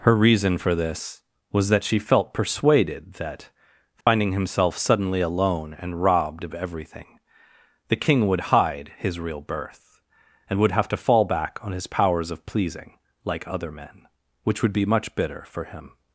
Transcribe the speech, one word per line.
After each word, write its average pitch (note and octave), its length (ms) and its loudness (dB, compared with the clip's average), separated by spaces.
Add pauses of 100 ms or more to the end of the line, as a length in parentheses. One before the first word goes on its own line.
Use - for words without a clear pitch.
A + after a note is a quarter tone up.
Her A#2 140 6
reason G#2 420 4
for F2+ 160 0
this E2 480 -4 (300)
was G2+ 180 0
that G#2 140 2
she A2 160 0
felt G#2+ 340 2
persuaded F#2 800 0
that, D#2 360 -10 (460)
finding A2 360 2
himself G2 440 0
suddenly F#2+ 460 0
alone E2+ 560 0
and F2 240 -8
robbed E2 420 2
of E2 120 -10
everything, E2 640 -10 (680)
the - 80 0
king B2 320 2
would F#2+ 240 0
hide D#2 460 0
his F2 220 -4
real D#2+ 220 -8
birth, - 600 -10 (480)
and G2 100 -2
would G#2 120 4
have G#2 160 2
to G#2 100 -4
fall A2+ 260 4
back E2+ 380 -2
on G#2 100 -8
his F#2 140 -6
powers F2 460 0
of - 160 -12
pleasing, F2 500 -6 (280)
like E2 220 -6
other E2+ 240 -8
men, - 360 -18 (360)
which - 200 0
would G#2 100 0
be G2+ 120 2
much G#2+ 300 0
bitter E2 320 -4
for - 180 -10
him. - 260 -16 (240)